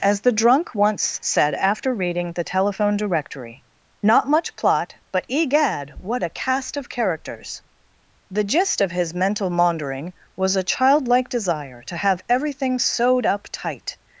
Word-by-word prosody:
As 200 0 +2
the 250 - +4
drunk 245 +9 +3
once 205 -1 +1
said 150 0 +2
after 210 - 0
reading 175 -4 -2
the 175 0 -3
Telephone 205 +3 0
Directory: 145 - -4 0.4
"Not 220 +5 +4
much 310 +3 +1
plot, - - 0 0.2
but 185 -1 -1
egad! 275 - +1
What 235 +4 -4
a 175 - -1
cast 260 - -2
of 285 -3 -6
characters!" 190 -10 -4 0.7
The 210 +2 0
gist 335 - +1
of 195 - +2
his 175 -2 -2
mental 190 +1 0
maundering 165 -2 -1 0.2
was 190 0 +1
a 190 - +1
childlike 255 +3 +3
desire 155 - -3
to 170 - -8
have 190 -2 +1
everything 260 0 0
sewed 250 0 +2
up 200 +1 -1
tight. - - -6
205 Hz, 150 wpm, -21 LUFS, 175-250 Hz, 0.7 s, the